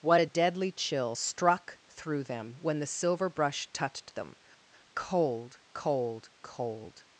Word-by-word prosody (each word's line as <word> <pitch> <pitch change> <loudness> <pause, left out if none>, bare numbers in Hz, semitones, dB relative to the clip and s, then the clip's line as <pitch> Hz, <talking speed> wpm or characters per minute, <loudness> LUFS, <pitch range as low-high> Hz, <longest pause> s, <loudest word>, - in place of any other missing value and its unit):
what 170 +2 +8
a 170 - +7
deadly 175 +4 +2
chill 130 -8 0
struck 175 +9 +2
through 150 -3 -4
them 120 -2 -8
when 160 -2 0
the 145 - -3
silver 175 +5 +1
brush 145 -4 0
touched - - -4
them. - - -8 0.6
Cold, 135 -9 0
cold, 120 -7 -1
cold! 110 -3 -8
150 Hz, 135 wpm, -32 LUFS, 120-170 Hz, 0.6 s, what